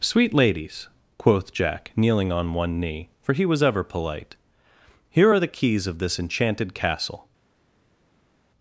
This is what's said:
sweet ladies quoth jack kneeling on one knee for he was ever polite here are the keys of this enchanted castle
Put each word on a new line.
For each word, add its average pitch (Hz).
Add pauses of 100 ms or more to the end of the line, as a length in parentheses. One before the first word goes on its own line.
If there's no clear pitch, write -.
sweet 233
ladies 90 (300)
quoth 101
jack 82
kneeling 110
on 85
one 85
knee 82 (100)
for -
he 170
was 160
ever 110
polite 82 (760)
here 190
are 208
the 170
keys 107
of 85
this 92
enchanted 95
castle - (1300)